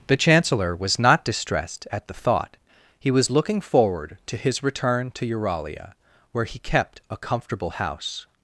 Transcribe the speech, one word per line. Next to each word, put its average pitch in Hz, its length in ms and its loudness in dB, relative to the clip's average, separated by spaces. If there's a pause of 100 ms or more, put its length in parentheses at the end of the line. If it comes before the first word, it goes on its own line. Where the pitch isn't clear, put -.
The 135 100 4
Chancellor 127 580 4
was 95 220 -2
not 123 260 6
distressed - 680 -4
at 104 160 -6
the 98 60 -12
thought; - 420 -2 (420)
he 135 140 0
was 127 180 4
looking 147 300 2
forward 92 580 2 (100)
to 120 100 -8
his - 260 -4
return 127 480 -2
to - 140 -6
Euralia, 92 680 -4 (380)
where 117 140 -2
he - 140 -12
kept - 500 0
a 98 80 -8
comfortable 107 540 -4
house. - 540 -6 (180)